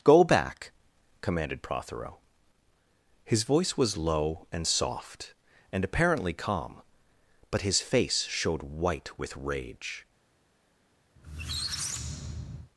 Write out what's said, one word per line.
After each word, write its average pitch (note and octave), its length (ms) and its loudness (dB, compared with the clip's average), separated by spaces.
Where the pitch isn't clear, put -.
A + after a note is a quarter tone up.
"Go D#3+ 200 12
back!" G2 480 2
commanded D2+ 420 -2
Prothero. - 580 -8
His A2 180 2
voice D#3+ 320 2
was A2 220 2
low D#2+ 520 0
and E2 160 -4
soft, - 680 -4
and F#2+ 100 0
apparently C#3 480 2
calm, D#2+ 500 -4
but G2+ 120 0
his G2 200 2
face - 420 0
showed D#2+ 380 -2
white D2+ 560 -4
with - 180 -8
rage. C2+ 680 -8